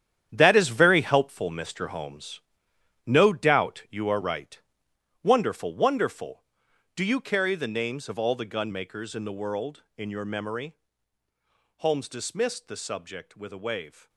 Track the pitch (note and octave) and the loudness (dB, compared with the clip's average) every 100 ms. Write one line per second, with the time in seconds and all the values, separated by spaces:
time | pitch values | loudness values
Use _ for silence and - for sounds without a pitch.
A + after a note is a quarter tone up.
0 | _ _ _ G#2+ D#3+ G#3 D#3 A2+ F3 F3+ | _ _ _ 6 8 8 4 6 6 6
1 | C3 C#3 C#3 - F2+ E2 D#2+ - E2 F2 | 4 4 4 -4 -6 -4 -8 -8 -8 -8
2 | D2 D2 - - _ _ _ _ _ _ | -10 -12 -16 -18 _ _ _ _ _ _
3 | - C#3 G#3 E3 D3 C#3+ F#2 - - G2+ | 2 6 6 4 4 4 2 -6 -14 -4
4 | G#2 G#2 F#2 D#2 C#2+ - _ _ _ _ | 0 0 0 -4 -8 -20 _ _ _ _
5 | _ _ F3 B3+ C3+ - F2+ F2 A#3 C#4 | _ _ 2 4 4 -4 -8 0 0 2
6 | D3+ - D2 - _ _ _ _ _ - | -2 -4 -14 -14 _ _ _ _ _ -6
7 | F#3+ C4 - G3+ F#3+ F#3+ B2 A2 A#2 C3+ | -2 -2 -2 -2 -2 -2 -4 -4 -4 -6
8 | C#3 A2+ A2+ B2 A2 G#2+ G#2+ F#2+ F#2+ G#2+ | -10 -4 -2 -2 -4 -6 -6 -6 -10 -10
9 | A2 A2+ G#2 G2 G#2 G#2 C3 D3+ _ - | -10 -8 -8 -8 -6 -6 -6 -12 _ -12
10 | G#2+ G2+ G#2 G#2 G#2 A2+ D3+ _ _ _ | -8 -6 -6 -6 -6 -8 -10 _ _ _
11 | _ _ _ _ _ _ _ _ D#3 D3 | _ _ _ _ _ _ _ _ 0 0
12 | - B2 - F#3 A#3+ - _ G2+ - G2 | -4 -10 -8 -4 -4 -4 _ -12 -8 -10
13 | E2+ F#2 - G#2 G2+ G2 A2 G#2+ D2 - | -8 -14 -14 -14 -14 -8 -6 -6 -8 -20
14 | _ | _